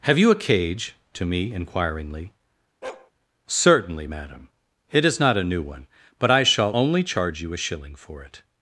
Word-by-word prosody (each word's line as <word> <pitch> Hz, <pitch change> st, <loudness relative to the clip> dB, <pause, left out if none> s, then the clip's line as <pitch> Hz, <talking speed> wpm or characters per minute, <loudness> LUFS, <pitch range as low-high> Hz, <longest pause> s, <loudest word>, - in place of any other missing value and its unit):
"Have 150 Hz, +1 st, +4 dB
you 220 Hz, +5 st, +7 dB
a -, -, +5 dB
cage?" 100 Hz, -, -2 dB, 0.2 s
to 90 Hz, -, -6 dB
me 90 Hz, +6 st, -4 dB
inquiringly. 85 Hz, -1 st, -7 dB, 1.1 s
"Certainly, 80 Hz, -3 st, +3 dB
madam; 75 Hz, -4 st, -14 dB, 0.4 s
it 150 Hz, +2 st, +3 dB
is 165 Hz, -1 st, +2 dB
not 130 Hz, -8 st, +3 dB
a 90 Hz, -2 st, -3 dB
new 90 Hz, -2 st, -3 dB
one, 70 Hz, -3 st, -16 dB, 0.3 s
but 125 Hz, -, +1 dB
I 130 Hz, +1 st, +6 dB
shall 115 Hz, -3 st, +3 dB
only 155 Hz, +9 st, +1 dB
charge 85 Hz, -, -4 dB
you 85 Hz, 0 st, -9 dB
a -, -, -7 dB
shilling 75 Hz, -5 st, -7 dB
for 75 Hz, -2 st, -18 dB
it." 70 Hz, -, -22 dB
90 Hz, 175 wpm, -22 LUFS, 80-125 Hz, 1.1 s, you